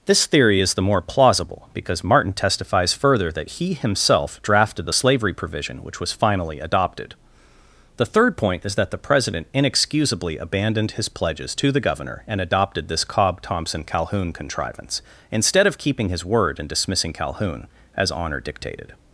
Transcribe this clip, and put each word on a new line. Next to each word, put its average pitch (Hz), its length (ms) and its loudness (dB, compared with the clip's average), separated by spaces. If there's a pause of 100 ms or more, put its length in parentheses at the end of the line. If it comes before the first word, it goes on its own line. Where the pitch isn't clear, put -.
This 202 180 4
theory 113 340 6
is 92 140 2
the - 80 0
more 95 200 2
plausible - 720 2
because - 300 -4
Martin 95 300 2
testifies 95 580 0
further 110 420 2
that 76 180 -8
he 180 220 -4
himself 101 680 0
drafted 104 460 2
the 82 80 -2
slavery 120 400 2
provision 78 500 -8
which - 160 -14
was 87 140 -6
finally 87 480 0
adopted. 87 540 -2 (840)
The 117 80 2
third 220 320 2
point 92 260 0
is 101 120 -4
that 101 160 0
the 98 60 -6
President 104 560 0
inexcusably 131 840 0
abandoned 107 540 0
his - 180 -6
pledges 80 460 -4
to 139 180 2
the 139 80 2
Governor 71 460 -4
and 104 120 -2
adopted 92 480 0
this 80 160 -2
Cobb 95 380 2
Thompson 82 420 -6
Calhoun 85 480 -2
contrivance, - 680 -8 (300)
instead 185 360 2
of 175 100 0
keeping 123 300 -2
his 87 160 -4
word 92 360 2
and 76 100 -8
dismissing 85 420 -2
Calhoun, 71 560 -4 (300)
as 98 120 2
honor 78 300 -4
dictated. - 540 -10 (200)